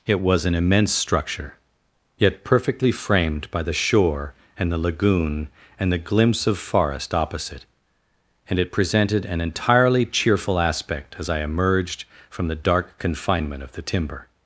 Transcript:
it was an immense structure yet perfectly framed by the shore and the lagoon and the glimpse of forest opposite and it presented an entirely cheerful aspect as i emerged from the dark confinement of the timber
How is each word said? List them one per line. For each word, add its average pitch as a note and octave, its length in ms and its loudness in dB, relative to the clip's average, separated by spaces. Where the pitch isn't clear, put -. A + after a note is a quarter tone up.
it G2+ 120 2
was F#2 260 2
an E2+ 100 2
immense F#2 360 4
structure - 640 -4
yet - 260 2
perfectly B2+ 480 2
framed D#2+ 600 0
by E2+ 100 -4
the E2 120 -4
shore D2+ 600 0
and F2 140 -2
the E2+ 60 -2
lagoon E2 720 0
and F#2 140 0
the F2 60 -2
glimpse A2 480 2
of G#2 100 0
forest D2+ 560 -2
opposite D#2 520 -4
and F#2 80 0
it F2+ 140 -2
presented G2+ 540 0
an F2+ 160 -4
entirely B2 680 2
cheerful G2 520 0
aspect D#2+ 600 -2
as E2+ 100 -6
i D#2 120 -2
emerged F2+ 640 -2
from F2 160 -4
the D#2+ 80 -2
dark F2+ 420 0
confinement D#2 640 -2
of C2+ 120 -14
the D#2 100 -12
timber D#2 440 -4